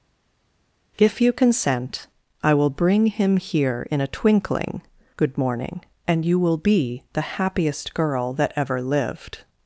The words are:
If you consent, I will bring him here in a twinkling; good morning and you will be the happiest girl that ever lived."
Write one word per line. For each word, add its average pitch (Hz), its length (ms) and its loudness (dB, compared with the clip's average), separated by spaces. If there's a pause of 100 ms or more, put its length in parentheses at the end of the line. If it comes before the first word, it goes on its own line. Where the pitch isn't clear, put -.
(960)
If 214 240 2
you 240 120 4
consent, 139 760 0 (360)
I 151 120 2
will 147 160 2
bring 196 360 2
him 196 300 2
here 135 540 -2
in 143 100 0
a 139 60 0
twinkling; - 760 0 (340)
good 139 220 0
morning 127 440 -4 (240)
and 165 200 0
you 175 120 2
will 170 200 2
be 156 460 0 (100)
the 156 80 -2
happiest - 720 -4
girl 131 400 -2
that 147 220 0
ever 135 260 -2
lived." - 600 -4 (220)